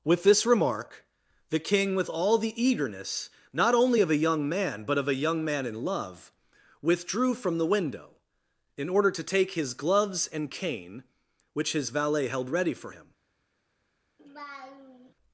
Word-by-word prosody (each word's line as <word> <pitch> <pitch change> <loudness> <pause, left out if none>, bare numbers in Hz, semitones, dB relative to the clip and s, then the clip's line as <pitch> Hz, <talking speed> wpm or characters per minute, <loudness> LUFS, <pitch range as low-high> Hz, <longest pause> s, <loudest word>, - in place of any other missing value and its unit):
With 170 +3 +2
this 205 +3 +7
remark, 240 -2 +1 0.5
the 160 - +1
king, 195 +3 +1
with 185 -1 -1
all 200 +8 +2
the 225 +1 -4
eagerness, 140 - -1 0.2
not 235 +1 +4
only 240 -2 +5
of 195 -5 +4
a 155 - +4
young 155 -1 +1
man, 165 - -3
but 145 +5 0
of 140 0 -1
a 135 - +2
young 160 +4 -1
man 145 -4 -2
in 115 -1 -7
love, 90 -1 -6 0.5
withdrew 180 - +1
from 185 -8 -3
the 165 - +1
window, 175 -6 -2 0.7
in 140 +1 -5
order 200 +2 +4
to 165 - -6
take 190 +2 +1
his 150 -8 -3
gloves 190 - +1
and 150 -2 -6
cane, 130 - -7 0.5
which 155 +2 -1
his 145 -6 -2
valet 150 0 0
held 130 0 -4
ready 175 +4 0
for - - -14
him. - - -19
165 Hz, 160 wpm, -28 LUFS, 145-195 Hz, 0.7 s, this